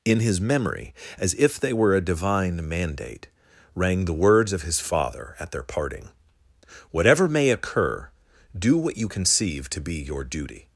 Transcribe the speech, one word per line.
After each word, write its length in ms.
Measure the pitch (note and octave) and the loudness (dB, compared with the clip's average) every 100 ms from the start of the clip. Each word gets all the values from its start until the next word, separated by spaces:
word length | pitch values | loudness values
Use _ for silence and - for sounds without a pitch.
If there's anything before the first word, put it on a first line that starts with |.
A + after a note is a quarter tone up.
In 140 | - A2 | 2 2
his 200 | A2+ F2+ | 2 0
memory, 540 | A2 C#3+ F#2+ G1+ - - - - | 0 0 0 -6 -12 -16 -18 -4
as 160 | F#2+ | -4
if 240 | - D3 - | 2 2 2
they 140 | C3 | -4
were 220 | A2+ G#2+ | 2 4
a 60 | G2 | 4
divine 680 | F2 E2 G2 G2 F#2 E2+ D#2 | 0 -2 0 0 0 -4 -6
mandate, 600 | E2 F2 C#2+ A#1 - - _ _ _ _ | -4 -4 -6 -12 -14 -20 _ _ _ _
rang 300 | F2 F#2 F#2 | -2 0 0
the 80 | F2 | 0
words 400 | D#2+ G2 A2 G#2+ | 4 6 6 4
of 100 | F#2 | -4
his 180 | D#2 D#2 | -4 -4
father 560 | - E2 B1+ - - - | -2 -2 -2 -6 -14 -12
at 120 | D2+ | -8
their 100 | C#2+ | -8
parting: 480 | C#2 - C#2+ B1+ B1 _ _ _ _ _ _ - - | -6 -6 -6 -8 -16 _ _ _ _ _ _ -20 -6
"Whatever 380 | E2 A2+ D3+ F#3 | 2 4 6 4
may 220 | D3+ C#3 | 4 2
occur, 600 | G#2+ - - D#2 G1+ - _ _ _ _ F#2 | 2 0 0 0 -2 -12 _ _ _ _ -2
do 180 | G#2 E3 | 2 4
what 200 | D#3+ A2 | 2 -4
you 120 | G#2+ | -6
conceive 600 | G2+ F2+ - G#2 C#2+ C2+ | -2 0 2 0 -4 -8
to 120 | - | -8
be 140 | D#2 | -6
your 300 | E2 C#2 C#2+ | -6 -6 -8
duty." 400 | C2+ D#2+ C2+ G#1 _ | -6 -8 -8 -12 _